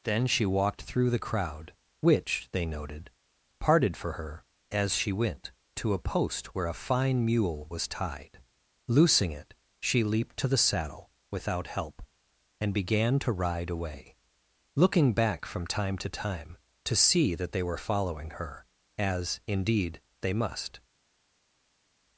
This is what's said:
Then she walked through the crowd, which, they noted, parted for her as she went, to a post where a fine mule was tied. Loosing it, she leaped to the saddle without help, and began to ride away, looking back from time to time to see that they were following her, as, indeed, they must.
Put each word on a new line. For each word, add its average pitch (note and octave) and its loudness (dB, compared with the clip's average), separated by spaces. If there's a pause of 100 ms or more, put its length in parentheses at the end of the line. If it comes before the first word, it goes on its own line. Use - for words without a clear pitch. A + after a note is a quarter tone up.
Then A2+ 2
she A#2+ 2
walked F#2+ 0
through B2+ 0
the A#2 0
crowd, D#2+ -4 (260)
which, - 2
they F2+ 0
noted, D2+ -6 (500)
parted D3 4
for E2+ -6
her D#2 -8 (280)
as G2+ 0
she - -2
went, G2 -2 (240)
to G#2 0
a F#2 0
post - -2
where F2+ -4
a E2+ -2
fine B2+ 0
mule F#2+ 0
was E2+ -6
tied. - -8 (480)
Loosing A#2 6
it, C#2+ -12 (260)
she A#2+ 2
leaped A2 0
to C3+ 0
the B2+ 4
saddle D#2 -2 (200)
without F#2 -4
help, - -6 (580)
and G#2 0
began G#2+ 2
to A#2+ 0
ride F2 0
away, E2 -6 (600)
looking D3+ 6
back A2 0
from F2+ -4
time G2 -2
to G2+ -6
time E2 -6 (260)
to A2+ 0
see B2+ 4
that F2 -4
they F#2 0
were F2 -2
following F2 -2
her, - -10 (320)
as, F#2 -2
indeed, F#2+ 0 (220)
they F#2+ 0
must. G#2 -4 (1400)